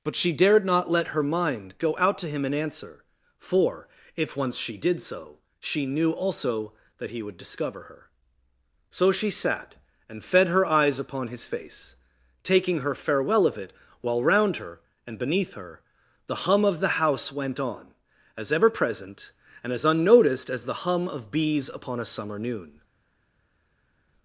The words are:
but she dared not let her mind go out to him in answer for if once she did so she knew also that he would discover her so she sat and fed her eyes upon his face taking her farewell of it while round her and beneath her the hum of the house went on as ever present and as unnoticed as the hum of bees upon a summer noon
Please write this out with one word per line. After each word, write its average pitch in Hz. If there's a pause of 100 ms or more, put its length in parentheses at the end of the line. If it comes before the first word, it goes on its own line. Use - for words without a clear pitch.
but 143
she 175
dared 190
not 180
let 170
her 151
mind 143
go 156
out 190
to 170
him 143
in 135
answer 143 (340)
for 160 (280)
if 156
once 131
she 110
did 175
so 78 (220)
she -
knew 156
also 139 (240)
that 113
he 117
would 101
discover 98
her - (800)
so 190
she 202
sat - (340)
and 110
fed 185
her 185
eyes 147
upon 131
his 120
face - (480)
taking 185
her 135
farewell 160
of 127
it 95 (280)
while 120
round 196
her 87 (240)
and 113
beneath 160
her 87 (460)
the -
hum 202
of 180
the 175
house 147
went 135
on 123 (440)
as 110
ever 196
present 101 (300)
and 123
as 123
unnoticed 160
as 123
the 123
hum 175
of 113
bees 151
upon 123
a 113
summer 104
noon 98 (1500)